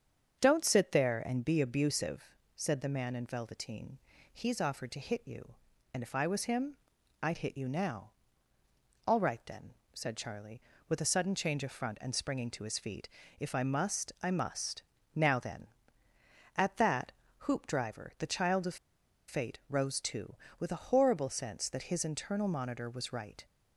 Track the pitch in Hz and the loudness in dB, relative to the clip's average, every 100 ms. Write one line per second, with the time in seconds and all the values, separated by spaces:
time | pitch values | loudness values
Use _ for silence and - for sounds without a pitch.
0 | _ _ _ _ 262 320 - 208 180 151 | _ _ _ _ 8 8 6 4 6 4
1 | 127 113 - 127 120 160 127 135 147 - | 4 2 0 0 2 2 2 2 2 2
2 | 78 71 - _ _ - - 139 139 139 | -2 -6 -12 _ _ -6 -2 0 0 -2
3 | 123 123 120 123 117 - - 110 - 135 | -2 -4 -4 -6 -6 -10 -10 -10 -12 -14
4 | _ - - - 233 240 156 135 127 143 | _ -20 -20 -6 -4 0 -2 -2 -8 -10
5 | - 240 - 113 - - _ _ _ 131 | -4 -4 -4 -12 -12 -20 _ _ _ -8
6 | 117 131 160 196 - 240 277 285 _ _ | -4 0 0 0 0 -2 -2 -8 _ _
7 | _ _ 151 165 147 - 131 147 190 107 | _ _ -2 -2 -4 -2 -2 0 -2 -4
8 | 95 _ _ _ _ _ _ _ _ _ | -12 _ _ _ _ _ _ _ _ _
9 | - 226 170 117 - 104 101 - _ - | 2 4 4 0 -8 -12 -14 -20 _ -6
10 | 123 110 120 104 104 120 _ - _ 160 | -6 -4 -8 -8 -10 -16 _ -20 _ 0
11 | 151 185 180 190 165 147 135 - 120 107 | 4 2 2 0 0 0 -2 -4 -6 -4
12 | 131 123 - 135 120 - 107 - 110 95 | -4 -4 -2 -4 -4 -6 -6 -6 -6 -8
13 | - - - - 147 135 131 139 196 - | -12 -20 -20 -8 -4 0 2 2 0 -2
14 | - - 180 185 113 - - - _ _ | -4 -4 -2 0 -2 -4 -6 -8 _ _
15 | _ 151 151 127 113 85 - _ _ _ | _ 4 4 4 0 -10 -14 _ _ _
16 | _ _ _ - - - 196 - 220 127 | _ _ _ -20 -6 0 0 4 4 4
17 | - _ _ _ - 285 - 143 113 104 | -2 _ _ _ -2 -2 0 0 0 -6
18 | - - 160 - 180 190 180 - _ _ | -14 -8 -4 0 2 2 0 -6 _ _
19 | _ _ - 156 113 - _ 139 135 - | _ _ -6 -4 -4 -8 _ 0 2 -2
20 | - 110 - - - - 175 175 - 254 | -4 -6 -8 -14 -20 -6 -4 -4 4 6
21 | 269 180 135 - 120 95 - 131 - 175 | 6 4 0 -2 -6 -6 -6 -6 -2 -2
22 | 160 151 - 202 208 151 123 120 120 123 | 0 -4 -4 -2 0 0 -2 -4 -6 -6
23 | - 123 104 - - _ _ | -6 -6 -8 -14 -20 _ _